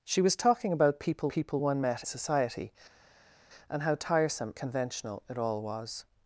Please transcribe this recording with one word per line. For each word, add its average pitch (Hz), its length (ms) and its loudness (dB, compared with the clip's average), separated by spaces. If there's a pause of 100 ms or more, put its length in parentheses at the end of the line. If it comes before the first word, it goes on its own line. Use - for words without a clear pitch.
She - 180 0
was 185 140 4
talking 233 380 2
about 147 260 4
people 156 300 -2
people 147 320 -2
one 139 240 2
met 123 240 0
Society, 131 680 -2 (960)
and 147 140 -4
how 156 140 2
tiresome 151 600 0
conventional 123 760 -6
it 123 80 -8
all 113 240 -2
was. 110 440 -8 (200)